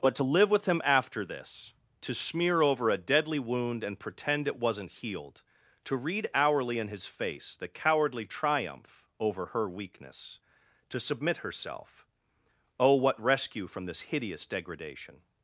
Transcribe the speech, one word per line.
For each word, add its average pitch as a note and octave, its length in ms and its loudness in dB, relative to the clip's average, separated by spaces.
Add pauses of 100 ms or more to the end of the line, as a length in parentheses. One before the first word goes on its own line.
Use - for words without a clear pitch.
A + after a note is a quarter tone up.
But C3 140 4
to C#3+ 80 0
live E3+ 260 6
with G3+ 160 2
him E3+ 180 2
after C3 420 2
this, - 480 -12 (280)
to C3+ 120 -6
smear E3+ 480 0
over B2+ 280 4
a G2+ 80 4
deadly D3 420 2
wound A#2+ 440 0
and G#2 160 -6
pretend C#3+ 480 -2
it - 100 -2
wasn't G#2 340 -2
healed, E2 520 -8 (400)
to - 120 -2
read F3+ 380 -4
hourly C3+ 460 4
in G#2+ 80 -2
his G2+ 180 -8
face - 500 -6
the - 140 -10
cowardly D3 580 0
triumph G2+ 800 -4 (140)
over F#2+ 260 0
her A2 220 -2
weakness, F2+ 720 -12 (480)
to B2+ 120 -4
submit D3+ 380 -2
herself - 680 -10 (760)
Oh, C3+ 120 8
what C3 260 4
rescue A2+ 480 0
from F#2 160 -8
this F2 160 -6
hideous A2 460 -6
degradation! D#2+ 760 -10 (240)